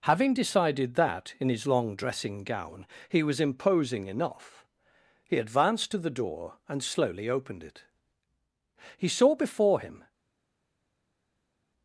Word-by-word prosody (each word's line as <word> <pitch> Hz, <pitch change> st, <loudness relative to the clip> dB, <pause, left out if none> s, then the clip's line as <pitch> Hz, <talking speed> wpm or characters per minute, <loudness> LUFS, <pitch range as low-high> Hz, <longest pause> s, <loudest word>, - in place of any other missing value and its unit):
Having 265 Hz, 0 st, +4 dB
decided 155 Hz, -, +1 dB
that, 165 Hz, +1 st, 0 dB
in 130 Hz, -1 st, +1 dB
his 115 Hz, -1 st, -2 dB
long 125 Hz, -6 st, +1 dB
dressing 100 Hz, +1 st, -5 dB
gown, -, -, -8 dB, 0.2 s
he 170 Hz, -, +4 dB
was 150 Hz, +1 st, -1 dB
imposing 140 Hz, -, +1 dB
enough, 95 Hz, -, -7 dB, 0.6 s
he -, -, +1 dB
advanced 145 Hz, -, +2 dB
to 210 Hz, -, -2 dB
the 165 Hz, -2 st, -3 dB
door -, -, -7 dB
and 140 Hz, -2 st, -5 dB
slowly 110 Hz, -2 st, -2 dB
opened 130 Hz, -10 st, -4 dB
it. -, -, -20 dB, 1.1 s
He 180 Hz, -, -1 dB
saw 265 Hz, -, +6 dB
before 215 Hz, -10 st, +2 dB
him -, -, -16 dB
140 Hz, 125 wpm, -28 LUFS, 120-195 Hz, 1.1 s, saw